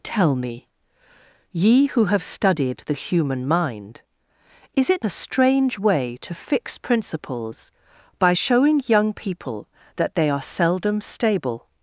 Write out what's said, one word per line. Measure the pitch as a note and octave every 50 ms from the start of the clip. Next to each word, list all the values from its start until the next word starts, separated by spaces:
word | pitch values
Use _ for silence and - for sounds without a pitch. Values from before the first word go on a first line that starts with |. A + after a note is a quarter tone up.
| -
Tell | - - A3 F#3 D3+ C3+
me, | B2+ B2 B2 A#2 A#2+ _ _ _ _ _ _ _ _ _ _ _ _ _ _ _ _ _ _
ye | - E3+ F3+ A3 A#3+ C4 C#4+
who | C4+ - A#3+ G#3+
have | E3+ G#3 F#3+ -
studied | - - - - F#3+ F3+ D3+ C#3 B2+ B2+ - -
the | - D3
human | - - - F3 E3+ D#3 C#3 C3+ B2+ B2+
mind, | C3+ D#3+ F3 F3 C3+ A2+ G#2 G2+ G2+ A#2+ - _ _ _ _ _ _ _ _ _ _ _ _ - _ _
is | C4+ C4 -
it | F#4 F4+ -
a | G3+
strange | - - - - - - B3+ C4 C4+ C4+ C4+ B3+ - G#3
way | F#3+ G#3+ F#3 C#3+ B2+ B2 A#2+ -
to | - - E3+
fix | - - - D4+ - _ - - -
principles | - - B3 A3+ - - - D3 - - C3 A#2+ A2+ A2 A2+ - - - _ _ _ _ _ - _ _ _ _
by | F#3 F3+
showing | F3+ - - - B3 B3 C4+ D4+ D#4 D4 B3+
young | - A3 G#3 G#3+ G#3+
people | G#3 - - G3+ F3+ _ - C3+ A2+ G#2+ - _ _ _ _ _ _
that | - E3 D3+ _
they | D#3+ D#3 D3
are | C#3+ C#3
seldom | - - - - F3 E3 F3+ F#3 - G#3 G#3 G#3+
stable? | - - - - - A3 G#3+ F3+ - C3 A#2 A#2 _ _ _ _